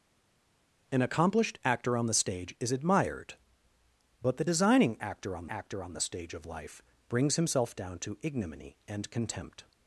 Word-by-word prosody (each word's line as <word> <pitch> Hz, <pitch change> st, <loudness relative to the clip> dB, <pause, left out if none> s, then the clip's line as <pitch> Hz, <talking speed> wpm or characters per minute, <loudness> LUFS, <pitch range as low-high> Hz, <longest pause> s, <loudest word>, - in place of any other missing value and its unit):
An 130 Hz, -1 st, +3 dB
accomplished 200 Hz, -, +3 dB
actor 120 Hz, -1 st, +2 dB
on 115 Hz, -, +1 dB
the 110 Hz, -, 0 dB
stage 90 Hz, -4 st, +2 dB
is 125 Hz, 0 st, -2 dB
admired, 170 Hz, +3 st, +1 dB, 0.9 s
but 130 Hz, +2 st, +1 dB
the 160 Hz, -, 0 dB
designing 175 Hz, -, +5 dB
actor 100 Hz, -1 st, -6 dB
on 85 Hz, -2 st, -11 dB
actor -, -, -8 dB
on -, -, -12 dB
the -, -, -10 dB
stage -, -, -3 dB
of -, -, -12 dB
life -, -, -12 dB, 0.3 s
brings 135 Hz, +4 st, +3 dB
himself 155 Hz, -8 st, +2 dB
down 90 Hz, -5 st, -9 dB
to 105 Hz, -, -7 dB
ignominy 125 Hz, -, -6 dB
and 105 Hz, -1 st, -7 dB
contempt. 115 Hz, -4 st, -6 dB
120 Hz, 160 wpm, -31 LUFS, 105-160 Hz, 0.9 s, designing